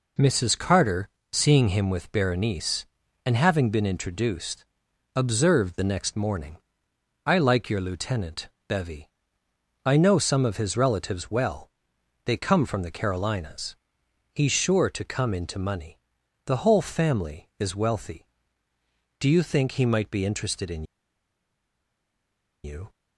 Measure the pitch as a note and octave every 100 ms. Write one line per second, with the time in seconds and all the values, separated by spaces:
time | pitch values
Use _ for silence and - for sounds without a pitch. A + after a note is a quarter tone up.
0 | _ - C3+ - A#2 - - F3+ A#2+ F2+
1 | G2+ _ _ - D3 C#3+ A#2 G2 G2 F2+
2 | - G#2+ F#2+ F2 A2+ D#2+ - - - _
3 | _ _ - A#2+ F3 D#3+ A#2+ G#2+ G#2 F2+
4 | G2 F2+ A#2 E2+ - - _ _ _ _
5 | _ - C3 A2 E3+ D#3 F#2 - G2 F#2+
6 | - G#2+ G#2 F#2+ D2 D#2+ _ _ _ _
7 | _ _ - F3+ C3+ B2 - G#2 F#2 F2+
8 | - B2 E2+ - - _ _ G2+ F2 D2+
9 | - _ _ _ _ _ _ _ C3 D3
10 | F3+ F#3 - C3+ B2 G#2 G#2 A#2 C3+ G2
11 | - F#2 - A2+ B2+ D2 - _ _ _
12 | _ _ - A#2 - F#3+ A#2 G2+ E2+ -
13 | G#2+ F#2 G#2 G#2 D2+ - - - _ _
14 | _ _ _ - C#3+ - - F#3+ A2+ -
15 | G#2 - B2 F#2 F2 G2 F#2+ F#2+ D#2+ _
16 | _ _ _ _ - B2+ G#3 G#3 - -
17 | D#3+ A#2+ D#2+ D2+ _ _ G2 G2 A2+ A2
18 | - D#2+ _ _ _ _ _ _ _ _
19 | _ _ C#3 E3+ E3 D#3 C3 - B2 A2
20 | G#2 G#2 G2 G#2 G#2+ - F2 E2 D#2+ _
21 | _ _ _ _ _ _ _ _ _ _
22 | _ _ _ _ _ _ D2 D2 G2+ _
23 | _